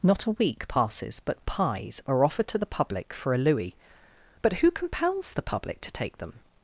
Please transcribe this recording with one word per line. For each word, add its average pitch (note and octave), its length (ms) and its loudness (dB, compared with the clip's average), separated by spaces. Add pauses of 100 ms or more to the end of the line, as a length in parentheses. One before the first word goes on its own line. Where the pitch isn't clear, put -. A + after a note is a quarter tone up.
Not F#3+ 220 4
a A3+ 60 0
week G#3+ 360 0
passes A2 520 0
but - 260 -6
pies A2+ 600 -2
are C3 180 4
offered F#3 220 0
to - 100 -4
the G#3 80 -2
public - 480 -4
for - 200 -2
a B2+ 40 2
louis. B2+ 380 2 (680)
But A3 120 4
who E4 180 4
compels F4+ 640 -2
the - 80 -2
public - 400 -6
to - 100 -6
take - 260 -6
them? - 180 -12 (280)